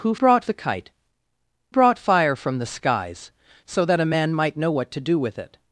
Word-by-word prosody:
'Who 225 Hz, -1 st, 0 dB
brought 250 Hz, 0 st, +5 dB
the 220 Hz, -, -2 dB
kite? -, -, -6 dB, 0.8 s
Brought 250 Hz, -2 st, +5 dB
fire 170 Hz, -8 st, +3 dB
from 130 Hz, 0 st, -4 dB
the 120 Hz, -, -6 dB
skies 90 Hz, -7 st, -4 dB, 0.3 s
so 185 Hz, -, 0 dB
that 175 Hz, -1 st, +2 dB
a 165 Hz, -, +1 dB
man 160 Hz, 0 st, 0 dB
might 155 Hz, -2 st, -1 dB
know 160 Hz, +2 st, -1 dB
what 130 Hz, -5 st, -3 dB
to 145 Hz, -, -7 dB
do 165 Hz, +5 st, 0 dB
with 120 Hz, -7 st, -5 dB
it?' -, -, -13 dB
160 Hz, 210 wpm, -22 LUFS, 130-195 Hz, 0.8 s, brought